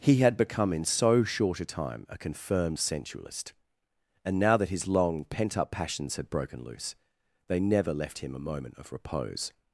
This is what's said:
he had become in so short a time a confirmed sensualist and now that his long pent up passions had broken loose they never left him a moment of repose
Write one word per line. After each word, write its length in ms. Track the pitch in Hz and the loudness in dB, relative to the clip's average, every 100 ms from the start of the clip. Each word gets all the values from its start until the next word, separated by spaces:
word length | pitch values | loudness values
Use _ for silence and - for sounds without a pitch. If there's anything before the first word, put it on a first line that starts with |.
he 160 | - 131 | 6 8
had 180 | 127 | 6
become 380 | 107 110 - 101 | 4 0 2 0
in 100 | 80 | 0
so 400 | 80 - 113 120 | -2 2 6 6
short 360 | 107 - 101 87 | 4 2 0 0
a 60 | |
time 420 | 85 - 71 57 - | -6 -6 -6 -6 -12
a 80 | - | -10
confirmed 640 | 80 76 - 95 85 78 | -8 -8 0 0 2 -2
sensualist 760 | - 78 - - 50 - - _ _ _ _ _ _ _ | -4 -4 -6 -12 -12 -12 -14 _ _ _ _ _ _ _
and 140 | 95 95 | -2 4
now 180 | 104 113 | 6 6
that 140 | 92 | 2
his 180 | 92 90 | -2 2
long 380 | 95 87 80 73 | 2 2 0 -6
pent 320 | - 107 101 | -4 -2 -2
up 120 | 78 | -4
passions 460 | - 82 - 71 - | -4 -6 -4 -6 -6
had 140 | 67 | -4
broken 340 | 76 67 62 | -4 -4 -10
loose 320 | 60 57 - - _ _ _ _ _ | -14 -12 -14 -14 _ _ _ _ _
they 120 | 90 | 0
never 320 | 98 104 87 | 4 2 2
left 280 | 73 73 - | -2 -6 -8
him 140 | 69 | -10
a 140 | 65 76 | -8 -6
moment 300 | 73 64 - | -8 -8 -14
of 160 | - | -14
repose 580 | - - 76 55 50 - _ _ | -14 -6 -6 -6 -8 -10 _ _